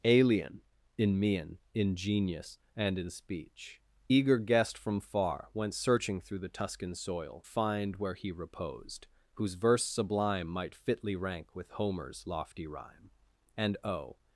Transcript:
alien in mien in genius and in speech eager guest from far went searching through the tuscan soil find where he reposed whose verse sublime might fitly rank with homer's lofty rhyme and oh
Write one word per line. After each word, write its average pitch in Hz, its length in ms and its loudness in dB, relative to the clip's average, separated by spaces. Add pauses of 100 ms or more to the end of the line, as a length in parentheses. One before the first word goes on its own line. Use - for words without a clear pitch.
alien 117 580 6 (360)
in 101 220 4
mien 90 380 0 (180)
in 101 200 2
genius 95 600 -2 (180)
and 98 220 0
in 87 140 -6
speech - 720 -12 (320)
eager 135 240 6
guest 113 400 2
from 104 220 -2
far 95 540 -2
went 107 200 -4
searching 117 460 2
through 95 220 -8
the 90 80 -8
tuscan 90 480 -8
soil 82 480 -8
find 104 540 -2
where 98 180 -4
he 98 160 -6
reposed 82 760 -10 (300)
whose 101 180 -2
verse 117 300 4
sublime 101 640 0
might 87 260 -4
fitly 101 420 -2
rank 90 400 -6
with 90 180 -10
homer's 92 520 -4
lofty 82 400 -6
rhyme 76 460 -14 (440)
and 104 280 0
oh 80 340 -6 (180)